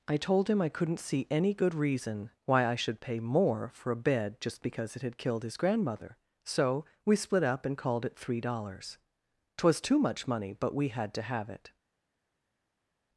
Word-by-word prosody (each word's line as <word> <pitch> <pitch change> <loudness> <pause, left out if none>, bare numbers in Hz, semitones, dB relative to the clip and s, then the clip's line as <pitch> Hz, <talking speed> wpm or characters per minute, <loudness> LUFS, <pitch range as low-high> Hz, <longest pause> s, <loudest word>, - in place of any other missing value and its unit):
I 150 - +2
told 190 +6 +3
him 210 -3 +4
I 160 - +2
couldn't 170 +2 -1
see 140 -4 -2
any 165 +8 +3
good 185 -4 +2
reason 125 -8 -2
why 130 -2 +6
I 120 +1 +1
should 120 -2 -2
pay 115 -2 -5
more 115 -1 +2
for 125 - -5
a 115 0 -4
bed 115 -5 +1
just 120 - -5
because 115 -2 -5
it 125 - -10
had 120 -1 -5
killed 115 -3 -2
his 115 -2 -7
grandmother, 185 - 0 0.3
so 135 +5 +1 0.2
we 210 0 +7
split 195 -3 +2
up 130 -2 0
and 135 +1 -2
called 120 -5 -1
it - - -5
three 120 -3 -3
dollars. 110 -6 -6 0.6
'Twas 165 -3 +5
too 275 +3 +4
much 270 - 0
money, 105 -6 -3
but 105 - -2
we 145 +1 +1
had 110 -5 -5
to 115 - -3
have 115 -2 -4
it." - - -16
125 Hz, 195 wpm, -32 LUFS, 115-155 Hz, 0.6 s, we